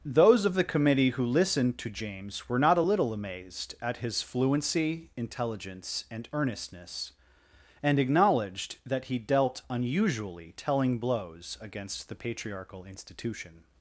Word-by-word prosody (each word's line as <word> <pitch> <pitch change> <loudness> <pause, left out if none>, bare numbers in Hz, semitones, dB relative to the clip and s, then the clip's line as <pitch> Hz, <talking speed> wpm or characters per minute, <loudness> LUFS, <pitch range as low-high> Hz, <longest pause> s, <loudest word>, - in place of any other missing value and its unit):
Those 200 - +7
of 195 -2 +2
the 185 - +4
Committee 140 -5 +4
who 125 +1 -2
listened 125 -2 +3
to 120 - -6
James 100 -1 -8
were 125 - 0
not 155 +6 +6
a - - +6
little 170 - +3
amazed 95 -3 -8
at 120 0 -3
his 120 -3 -2
fluency, 150 +5 0
intelligence 110 -6 -5
and 115 0 -10
earnestness, 100 -11 -4 0.7
and 145 -1 +4
acknowledged 130 - +3
that 130 0 -3
he 130 -1 -3
dealt 130 +3 +1
unusually 120 - -1
telling 135 -4 +1
blows 100 -9 -4
against 100 -2 -8
the - - -10
Patriarchal 100 -5 -8
Institution. 95 -3 -10
120 Hz, 135 wpm, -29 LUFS, 100-145 Hz, 0.7 s, Those